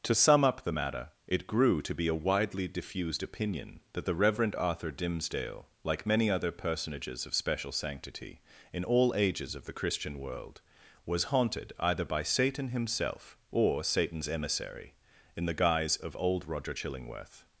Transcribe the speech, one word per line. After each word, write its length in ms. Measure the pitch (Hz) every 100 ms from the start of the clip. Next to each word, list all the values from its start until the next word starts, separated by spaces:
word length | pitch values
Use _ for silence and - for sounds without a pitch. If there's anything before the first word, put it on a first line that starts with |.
To 100 | -
sum 280 | 113 - 147
up 200 | 139 -
the 80 | -
matter, 400 | 76 69 64 62 _ -
it 180 | 90
grew 360 | - 110 131 82
to 120 | -
be 140 | 80 82
a 80 |
widely 540 | 80 87 98 107 95 92
diffused 520 | 90 - 92 85 73
opinion 600 | - - 107 80 50 52 _
that 140 | -
the 100 | 85
Reverend 400 | 85 104 107 110
Arthur 360 | - 87 82 82
Dimmesdale, 760 | 71 87 85 - 69 58 52 - _
like 220 | 80 80
many 260 | 107 110 110
other 220 | 92 87
personages 720 | - 87 82 - 71 - 62
of 100 | 67
special 380 | - - 76 69
sanctity, 640 | - 76 69 69 - 53 - _ - -
in 140 | 87
all 280 | 90 120 127
ages 420 | 104 101 85 67
of 100 | 73
the 80 | -
Christian 440 | - 87 - - 71
world, 440 | 67 64 53 - _ _ - -
was 300 | - 87 -
haunted 380 | 135 120 - - -
either 240 | 87 87
by 180 | 85 78
Satan 460 | 78 - 131 135 135
himself 680 | 120 117 - 60 - - - _
or 320 | 117 104 73
Satan's 460 | 76 - 85 80 73
emissary, 640 | 78 73 - 50 50 - _ _ - _
in 120 | - 85
the 120 | 82
guise 380 | 87 80 78 -
of 180 | 82
old 320 | - 90 92 76
Roger 260 | 76 73
Chillingworth. 760 | 71 80 65 60 53 50 - _ _